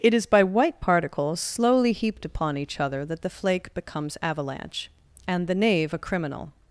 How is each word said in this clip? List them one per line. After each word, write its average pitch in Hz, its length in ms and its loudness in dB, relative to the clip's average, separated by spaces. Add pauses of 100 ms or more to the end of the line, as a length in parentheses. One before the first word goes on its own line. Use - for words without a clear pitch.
It 233 140 6
is 226 100 2
by 208 180 6
white 220 380 2
particles 165 600 0
slowly 240 500 2
heaped 220 340 -4
upon 151 320 -4
each 143 220 -6
other 139 280 -4
that 165 160 -8
the 180 80 -4
flake 185 440 -2
becomes 151 480 -6
avalanche 151 720 -6 (340)
and 180 200 -2
the 180 80 0
knave 185 360 2
a 170 60 -4
criminal. 151 560 -6 (180)